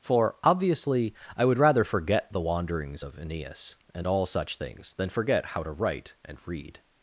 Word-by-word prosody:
For, 120 -4 +3
obviously, 140 - +3 0.2
I 120 - +4
would 125 0 +4
rather 145 -6 +7
forget 100 -6 0
the 95 - -2
wanderings 85 -4 -3
of 70 -1 -11
Aeneas, 80 -1 -6 0.2
and 85 +1 -7
all 95 0 +2
such - - -2
things, - - -7
than 95 0 -3
forget - - +1
how - - -5
to 80 - -8
write 75 - -3
and - - -15
read. 85 -1 -10
90 Hz, 180 wpm, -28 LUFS, 80-120 Hz, 0.2 s, rather